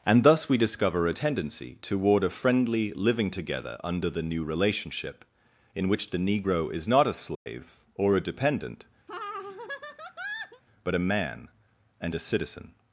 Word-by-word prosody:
And 120 +3 +7
thus 155 +1 +7
we 130 - +5
discover 95 -6 +2
a 85 - +2
tendency 80 - -2
toward 100 0 +3
a 90 - +3
friendly 115 0 +1
living 115 0 +1
together 95 -4 -5
under 90 0 -2
the 85 0 -4
new 80 0 -3
relationship, 100 +7 -2 0.5
in 95 0 -1
which 105 +1 0
the 95 +3 0
Negro 90 -5 -1
is - - -5
not - - +6
a - - 0
slave - - -6 0.2
or 100 0 +3
a 95 - +2
dependent, 140 +3 -2 2.0
but 90 - -2
a 90 0 +1
man 105 +1 -2 0.5
and 85 0 -4
a 80 - -3
citizen. - - -2
100 Hz, 150 wpm, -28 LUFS, 90-110 Hz, 2.0 s, And